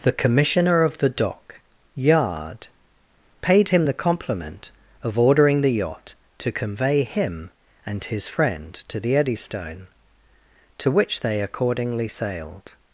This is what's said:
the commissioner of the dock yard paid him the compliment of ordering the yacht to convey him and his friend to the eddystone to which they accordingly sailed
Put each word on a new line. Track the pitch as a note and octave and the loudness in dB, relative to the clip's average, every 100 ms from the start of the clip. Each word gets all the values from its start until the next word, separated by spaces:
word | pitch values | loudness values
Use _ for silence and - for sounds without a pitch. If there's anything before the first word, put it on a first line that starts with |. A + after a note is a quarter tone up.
the | C3 - | 0 2
commissioner | B2 A#2+ D3 F3+ F3 E3+ | 2 2 2 2 2 4
of | D#3+ - | 2 2
the | B2+ | -2
dock | - G#2 - - - _ _ _ | 0 -4 -4 -18 -20 _ _ _
yard | - C3 D#3+ A2+ D#2+ D#2 G#2+ - _ _ _ _ _ _ _ | 0 4 4 2 -2 -8 -12 -18 _ _ _ _ _ _ _
paid | - G3 G3 | 4 4 6
him | F3+ | 4
the | D#3 - | 2 0
compliment | F3 E3+ - G2 D#2 F2 - _ _ _ | 0 0 -2 -6 -6 -12 -20 _ _ _
of | A#2 G#2+ | -2 4
ordering | B2 C#3 D3 C#3+ | 6 6 6 4
the | C#3 | 2
yacht | A2+ F2 D2+ - - _ _ | 0 -2 -6 -18 -20 _ _
to | B2 | -6
convey | - G#2+ G#2 C3 C#3+ | -4 -6 -2 0 2
him | B2+ G#3 C#3+ E2 D#2+ _ _ _ | 0 -2 -4 -4 -12 _ _ _
and | - G2+ | -8 -8
his | - G#2+ - | -4 -6 -4
friend | - D3 D#2+ D#2 - - | 0 0 0 -10 -16 -10
to | G#2+ | -6
the | A2+ C#3 | 0 0
eddystone | C#3+ A2+ - G#2 D#2+ E2+ F#2 _ _ _ _ _ _ _ _ - | 0 -4 -6 -8 -8 -12 -18 _ _ _ _ _ _ _ _ -4
to | C3+ | 0
which | E3 G3+ - | 0 0 -2
they | A#2 G#2+ | -2 -2
accordingly | G2+ - B2 B2 A#2+ A#2 A2+ | -4 -2 -2 -2 -4 -4 -4
sailed | - G#2 F2+ D#2 E2+ - - _ | -4 -4 -6 -10 -14 -18 -20 _